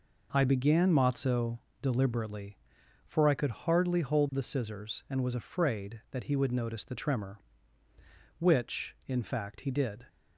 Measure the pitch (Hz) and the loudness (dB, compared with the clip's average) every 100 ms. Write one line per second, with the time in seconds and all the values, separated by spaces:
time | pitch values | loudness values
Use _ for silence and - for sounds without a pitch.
0 | _ _ _ 139 135 131 139 160 185 151 | _ _ _ 0 2 2 4 4 4 4
1 | 127 - 131 123 117 117 _ _ 135 120 | 4 2 0 0 -2 -6 _ _ -2 2
2 | 131 117 110 104 101 - _ _ _ _ | 2 0 -4 -8 -10 -16 _ _ _ _
3 | _ - 151 139 143 - - 170 180 175 | _ 2 2 2 -2 -2 0 2 2 0
4 | 131 151 143 135 - 135 107 101 104 - | 0 2 2 0 -2 -4 -4 -8 -10 -12
5 | _ 135 127 120 - - 156 110 98 110 | _ -2 -2 -4 -6 -2 0 -2 -6 -12
6 | _ 127 - 139 135 123 117 110 - 123 | _ -8 -2 0 0 0 -2 -6 -8 -6
7 | - 123 98 98 _ _ _ _ _ - | -2 -2 -4 -12 _ _ _ _ _ -20
8 | - - - _ 175 135 120 - - - | -20 -20 -20 _ 4 4 2 -8 -8 -14
9 | - 123 113 120 101 - 139 131 123 107 | -4 -4 -2 -6 -6 -6 -4 -2 -2 -4
10 | - _ _ | -18 _ _